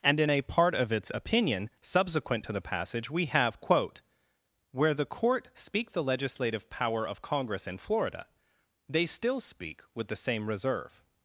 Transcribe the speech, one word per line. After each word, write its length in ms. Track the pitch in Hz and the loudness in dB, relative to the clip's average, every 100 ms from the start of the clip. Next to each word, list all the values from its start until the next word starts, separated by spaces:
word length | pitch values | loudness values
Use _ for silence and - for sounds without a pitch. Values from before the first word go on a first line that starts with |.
And 160 | 143 147 | 4 4
in 120 | 151 | 4
a 120 | 143 | 2
part 320 | - - 175 | 2 4 4
of 180 | 139 117 | 4 2
its 200 | 110 - | 0 0
opinion 580 | 113 - 233 190 95 101 _ | -6 2 2 4 0 -4 _
subsequent 640 | - 180 190 160 - 113 | 0 2 2 0 0 -2
to 80 | - | -2
the 80 | 101 | -4
passage 500 | - 90 87 117 113 | -2 -4 -2 -4 -4
we 160 | 160 156 | -4 0
have 340 | 151 120 - | 2 2 -2
quote, 420 | - 165 95 - _ _ _ _ _ _ _ | 2 2 2 -8 _ _ _ _ _ _ _
where 220 | 127 156 | 0 0
the 120 | 147 143 | 0 -4
court 420 | - 233 254 - | 0 0 0 -4
speak 380 | - - 208 240 | -12 -4 -4 -2
the 120 | 185 | -2
legislative 640 | 135 131 135 - 120 107 - | 0 0 -2 -2 -2 -2 -8
power 380 | - 120 113 110 | -2 0 0 -2
of 160 | 101 | -6
Congress 440 | - 143 123 98 - | -2 -2 0 -4 -4
in 120 | 90 | -8
Florida, 500 | - 220 131 - - _ _ _ _ _ - | -2 0 0 -4 -14 _ _ _ _ _ -4
they 180 | 151 170 | 0 0
still 340 | - 233 269 | 0 0 -2
speak 420 | - - 85 78 - | -4 -6 -12 -12 -12
with 140 | 117 107 | -8 -6
the 80 | 104 | -4
same 300 | - 113 107 | -2 0 -2
reserve. 560 | 104 131 110 - - _ _ | -2 0 -2 -6 -18 _ _